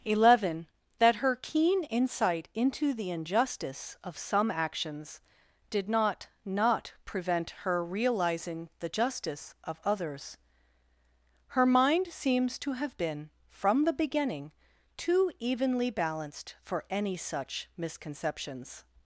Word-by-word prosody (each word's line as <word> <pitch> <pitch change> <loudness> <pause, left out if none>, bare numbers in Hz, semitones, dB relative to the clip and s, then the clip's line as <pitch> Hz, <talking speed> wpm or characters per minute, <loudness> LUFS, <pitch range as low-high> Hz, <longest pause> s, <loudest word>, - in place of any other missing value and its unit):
Eleven 215 -6 +6 0.3
that 230 -1 +7
her 255 +3 +2
keen 325 +8 +2
insight 235 - 0
into 270 +5 +1
the 215 -6 -5
injustice 175 - -2
of 180 -3 -9
some 205 +2 +2
actions 155 -3 -4 0.5
did 205 -2 -1
not 220 -3 +1 0.2
not 210 +4 +1
prevent 175 -3 -2
her 175 -2 0
realizing 170 -5 -1
the 170 - -5
justice 220 - -3
of 160 0 -7
others 170 -9 -3 1.1
Her 255 -1 +4
mind 270 +8 +5
seems 255 -4 0
to 280 -1 -3
have 265 0 -5
been 155 -3 -4 0.2
from 210 +10 +3
the 330 - +3
beginning 275 - -2 0.5
too 365 +2 +3
evenly 250 0 +1
balanced 160 -8 -4
for 175 -4 -5
any 195 -1 -1
such 135 -5 -5
misconceptions. 150 - -7
205 Hz, 115 wpm, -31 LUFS, 165-255 Hz, 1.1 s, that